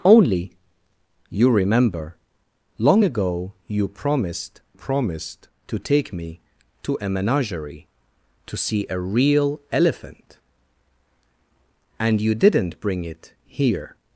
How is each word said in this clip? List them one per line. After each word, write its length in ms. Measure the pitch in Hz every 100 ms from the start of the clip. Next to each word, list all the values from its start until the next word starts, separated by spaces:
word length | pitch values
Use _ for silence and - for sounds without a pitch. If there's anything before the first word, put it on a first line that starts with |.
Only... 540 | 190 233 143 90 92 _ _ _ _ _ _ _ _
you 220 | 95 123
remember... 640 | 110 95 113 123 85 78 - _ _ _ _ _ -
long 240 | 117 208
ago, 520 | 196 113 92 87 92 - -
you 220 | 104 98
promised 720 | - 143 147 90 82 - - _
promised 760 | _ - 135 117 82 - - _ _ -
to 120 | 107
take 340 | - 147 139
me 280 | 87 82 80 _ _ _ _
to 140 | - 139
a 80 | 101
menagerie 800 | 95 101 143 113 87 73 76 - _ _ _ _ _ -
to 100 | -
see 300 | - 107 -
a 100 | 92
real 600 | 92 110 143 147 143 147 _
elephant... 640 | 131 170 - 71 - _ - _ _ _ _ _ _ _ _ _ _ _ _ _ _ _ _
and 220 | 113 107
you 140 | 110
didn't 440 | 110 196 165 90 -
bring 240 | 104 92
it 300 | 85 80 - _
here...." 520 | _ - 135 87 69 - _